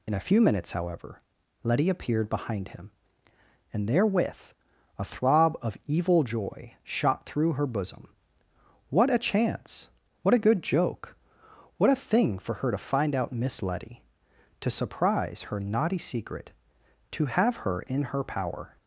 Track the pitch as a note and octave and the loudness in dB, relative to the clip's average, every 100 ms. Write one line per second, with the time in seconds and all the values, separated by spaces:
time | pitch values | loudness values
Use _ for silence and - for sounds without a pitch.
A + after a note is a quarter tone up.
0 | - G2+ - G#3+ G3+ G2+ - F2 F2 E2+ | -2 -4 2 4 6 4 0 -4 -4 -8
1 | - - _ _ _ _ A#2 A#2+ F3 F3+ | -12 -16 _ _ _ _ 0 2 2 -2
2 | - A2 G#2+ G#2+ - G#2+ F#2 - G2+ _ | 0 0 0 -2 -2 -6 -6 -12 -16 _
3 | _ _ _ _ _ _ _ G#2 G2+ C#3+ | _ _ _ _ _ _ _ -4 2 2
4 | G#3+ F#3+ - - - _ _ _ _ - | 4 2 0 -4 -20 _ _ _ _ -8
5 | G2+ - B2+ D3+ E3 D#3 C3+ - - D#3 | -8 0 4 6 4 2 -6 -6 -2 0
6 | F3 F3 B2+ A2+ G2 - A#2 _ - - | 4 4 4 -2 -4 -8 -16 _ -10 0
7 | C#3 - - D3 E3 C3+ C#3+ A2+ F2+ - | 2 0 -4 0 0 0 -2 -2 -4 -8
8 | - _ _ _ _ _ _ _ _ D3 | -20 _ _ _ _ _ _ _ _ 2
9 | C4 B3 - G3+ A3+ - - - - _ | 4 2 2 2 0 -2 -6 -8 -10 _
10 | _ _ F3+ A#3 G#3+ G#3 - C#3+ F3 - | _ _ 2 4 4 4 2 0 0 -4
11 | - - _ _ - - - _ G#3+ C4+ | -16 -20 _ _ -20 -20 -20 _ 2 2
12 | - A#3 E3 F#2+ - A2 C3 G2+ - C3+ | 2 2 2 -2 -4 -2 -2 -2 0 0
13 | D3+ C3+ B2 A#2 B2 - F#2+ F2+ - A#2+ | 2 0 -2 -2 -2 -2 -2 -4 -8 -16
14 | _ _ _ _ _ _ B2+ - A#2+ - | _ _ _ _ _ _ -2 0 -2 0
15 | F#3 G3+ F#2 G2+ - G#2 G2+ A2 D#3+ F#3 | 0 2 -2 -6 -6 -6 -2 -2 0 -2
16 | - A#2 - E2 - _ _ _ _ _ | -2 -4 -6 -10 -12 _ _ _ _ _
17 | _ - C#3+ - A3 A#3 G2+ F2+ - C3 | _ -4 0 2 0 0 -4 -4 -2 -4
18 | C#3 C#3 C3+ G2 F2+ - G2 _ | -2 -4 -4 -4 -4 -6 -12 _